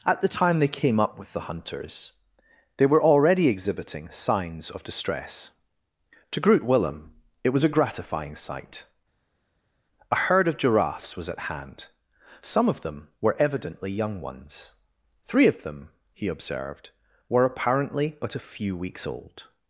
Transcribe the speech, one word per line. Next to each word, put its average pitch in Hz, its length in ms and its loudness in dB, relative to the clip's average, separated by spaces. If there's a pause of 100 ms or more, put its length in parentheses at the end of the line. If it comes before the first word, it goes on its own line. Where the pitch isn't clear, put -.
At - 180 0
the 190 60 0
time 175 320 2
they 143 80 4
came 127 320 0
up 107 200 0
with 98 140 -16
the 85 80 -6
hunters, - 720 -8 (640)
they 135 100 6
were 147 160 6
already 156 440 6
exhibiting 90 600 -2
signs 85 640 -2
of - 120 -12
distress. - 680 -4 (800)
To - 80 -2
Groot 185 240 4
Willem 90 500 0 (300)
it 127 60 4
was 131 140 4
a 151 120 2
gratifying 78 600 -2
sight. - 500 -4 (1300)
A - 60 0
herd 185 320 2
of 147 80 -4
giraffes 101 600 0
was 87 120 -8
at - 220 -10
hand. 69 360 -12 (540)
Some 233 280 2
of - 120 -4
them 73 280 -12 (120)
were 110 180 2
evidently 98 540 -2
young 104 280 -4
ones. 67 540 -12 (480)
Three 254 240 4
of - 160 0
them 71 280 -12 (220)
he - 140 -8
observed 71 640 -8 (380)
were 123 160 4
apparently 139 720 -2
but - 160 -6
a - 120 -10
few 98 280 -6
weeks 90 320 -6
old. - 440 -12 (200)